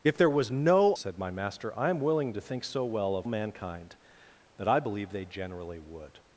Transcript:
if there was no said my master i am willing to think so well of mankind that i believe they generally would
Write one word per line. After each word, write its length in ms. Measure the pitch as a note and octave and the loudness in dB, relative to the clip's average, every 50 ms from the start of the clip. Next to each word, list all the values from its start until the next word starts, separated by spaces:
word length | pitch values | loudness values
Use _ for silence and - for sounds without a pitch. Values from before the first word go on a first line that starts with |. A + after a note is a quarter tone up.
| _ | _
if 140 | D3+ D3 | 2 6
there 120 | - F3+ D#3 | 6 6 6
was 200 | C#3+ D3 C3 G#2+ | 6 4 2 2
no 460 | B2+ C3+ D3 E3 F3+ F#3+ G3+ G3+ G3 | 0 2 4 6 6 8 6 6 4
said 240 | - - G2 F2 | 2 -4 -8 -6
my 120 | F#2+ F#2+ F#2 | -4 -4 -4
master 480 | F2+ F#2+ G2 G2+ - - - A2 - | -2 -2 -4 -4 -6 -6 -10 -8 -4
i 120 | A2+ C3 E3+ | -2 0 0
am 100 | F#3 D3+ | 0 2
willing 320 | C3+ D3+ D#3+ D#3 C#3+ B2 G2+ | 2 2 2 2 0 -2 -4
to 80 | G2+ | -6
think 220 | - - B2+ B2 - | -8 -6 -8 -8 -8
so 220 | - - C3+ B2+ | -6 -4 -4 -4
well 300 | A#2+ A2 G#2+ G2 G2 G2 | -2 -2 -2 0 0 0
of 100 | F#2 F#2 | -2 -2
mankind 720 | A#2+ A#2 G#2+ G#2+ G#2+ G2+ - G2+ F2+ E2+ E2+ E2+ F2 - _ _ - - - - - - _ _ _ _ | -2 -2 -2 -4 -4 -6 -8 -8 -8 -8 -10 -12 -16 -20 _ _ -20 -20 -20 -20 -20 -20 _ _ _ _
that 120 | - G2 G2+ | -4 0 2
i 100 | B2 D3+ | 2 2
believe 320 | C#3+ A#2+ G2+ G#2 G2+ F#2 | 2 -2 -4 -4 -6 -6
they 140 | G2 G2 F#2+ | -6 -8 -8
generally 560 | F#2 - G2 F#2 F#2 F2+ F2 F2 E2+ E2+ E2 | -8 -8 -8 -8 -8 -8 -10 -10 -10 -10 -12
would 400 | D#2 D#2 E2 D#2+ D2+ C#2 _ - _ _ _ | -14 -14 -14 -14 -16 -16 _ -20 _ _ _